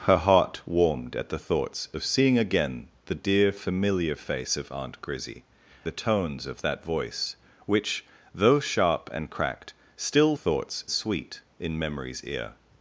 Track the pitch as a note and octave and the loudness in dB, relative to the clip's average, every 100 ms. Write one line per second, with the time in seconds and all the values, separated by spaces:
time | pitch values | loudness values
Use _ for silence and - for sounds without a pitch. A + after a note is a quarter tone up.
0 | - F2+ E2+ F#2+ - - - E2+ E2+ C#2 | 6 4 8 6 6 -6 -2 2 2 2
1 | B1 A#1 - D#2+ - D#2+ C2 - - - | -6 -8 -6 -8 -2 -2 -2 -8 -10 -8
2 | - - C3+ B2 G#2 F#2 C#2+ B1 - _ | -2 2 4 4 2 0 0 -4 -12 _
3 | - E2 G2 G2 G2+ F#2+ - F#2 G2+ F#2+ | -8 -4 0 4 4 2 -4 0 0 0
4 | E2 C#2+ - C#2 C2 D2 C#2 C2+ C2 - | 0 -4 -4 -6 -4 -6 -6 -8 -8 -10
5 | - C2+ B1+ A1+ _ _ _ - E2 - | -8 -8 -8 -14 _ _ _ -10 -10 -4
6 | A#2 G#2 E2+ C2+ C2 C2 D#2 C#2 E2 D#2+ | 0 0 0 -4 -8 -4 -4 -4 -2 -2
7 | A#1 - - - _ _ - G#2 - - | -4 -6 -10 -10 _ _ 0 0 0 -8
8 | - - - F2 G#2+ C#3+ - - F2 D#2 | -10 -20 -18 2 4 6 2 2 2 2
9 | - - D2+ - C#2+ - - - _ - | -2 -8 -8 -4 -4 -4 -14 -20 _ -10
10 | - D3 D#3 D3 F2 C#2+ - - - - | 0 4 4 2 0 0 -2 -10 -6 -4
11 | A2 F2+ - - _ _ E2+ D#2+ D#2 D2 | -2 -4 -4 -16 _ _ -6 -4 -4 -4
12 | B1+ B1+ A#1+ C2+ A1 - _ _ | -8 -10 -8 -8 -8 -12 _ _